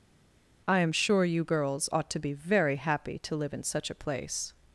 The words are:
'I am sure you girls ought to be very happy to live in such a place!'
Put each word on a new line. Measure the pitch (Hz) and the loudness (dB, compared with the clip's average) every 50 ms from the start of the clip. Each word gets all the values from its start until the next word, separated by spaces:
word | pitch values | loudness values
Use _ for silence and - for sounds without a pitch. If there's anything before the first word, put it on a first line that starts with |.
| _ _ _ _ _ _ _ _ _ _ _ _ - | _ _ _ _ _ _ _ _ _ _ _ _ -2
'I | - 190 185 | 2 4 4
am | 170 160 156 | 4 4 2
sure | - - - 208 190 180 | 2 2 4 4 4 4
you | 175 165 165 160 | 4 2 0 2
girls | - 165 156 143 139 139 147 - - | 2 2 2 2 0 -2 -2 -2 0
ought | - 160 151 - | 0 -2 -2 -2
to | - 165 | -6 -4
be | 151 147 143 | -4 -4 -6
very | 143 151 170 214 202 165 143 139 | -6 0 2 4 4 4 4 0
happy | 135 - 160 151 143 - - - 143 | 0 0 0 -2 0 -2 -8 -10 -8
to | - - 160 | -6 -6 -4
live | 151 147 143 - | -4 -4 -4 -6
in | - - | -6 -6
such | - - 151 - - | -4 -4 -4 -4 -6
a | - | -10
place!' | _ - 151 139 - - 147 - - - - - _ _ _ | _ -6 -4 -4 -4 -6 -6 -6 -8 -8 -8 -12 _ _ _